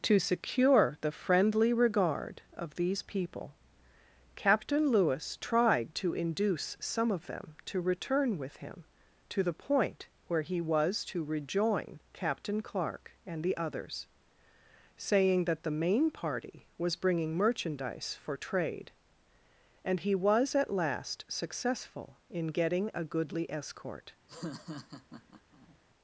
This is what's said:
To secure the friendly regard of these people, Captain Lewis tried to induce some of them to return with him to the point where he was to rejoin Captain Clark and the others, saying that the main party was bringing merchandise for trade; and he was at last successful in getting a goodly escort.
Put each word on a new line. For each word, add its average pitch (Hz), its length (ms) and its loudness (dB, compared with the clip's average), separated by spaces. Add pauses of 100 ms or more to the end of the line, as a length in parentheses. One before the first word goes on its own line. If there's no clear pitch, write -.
To 208 140 6
secure 185 840 4
the 151 100 0
friendly 214 600 4
regard 202 680 2 (120)
of 160 200 -8
these 180 300 -2
people, - 500 -6 (800)
Captain 285 520 2
Lewis 175 500 2
tried 185 580 2
to 175 200 -2
induce 170 640 -2
some 233 320 -2
of 180 160 -2
them - 400 -10
to 185 160 -2
return 214 560 0
with 143 200 -8
him - 280 -12 (420)
to - 160 -2
the 170 100 0
point 233 540 0 (200)
where 165 160 0
he 170 180 -2
was 160 440 0
to 165 200 -4
rejoin 156 760 -2 (140)
Captain 196 480 -2
Clark - 640 -4
and 165 180 -6
the 185 140 0
others, 143 500 -6 (880)
saying 190 500 4
that 165 200 0
the 151 160 0
main 226 300 2
party - 680 -6
was 175 180 -2
bringing 165 400 0
merchandise 165 800 -2
for 139 220 -8
trade; - 560 -4 (880)
and 185 180 0
he 196 140 0
was 208 400 2
at - 180 2
last 156 540 -2
successful - 920 -6 (100)
in 170 180 -4
getting 170 480 0
a 170 80 -4
goodly 160 480 -4
escort. - 640 -10 (1900)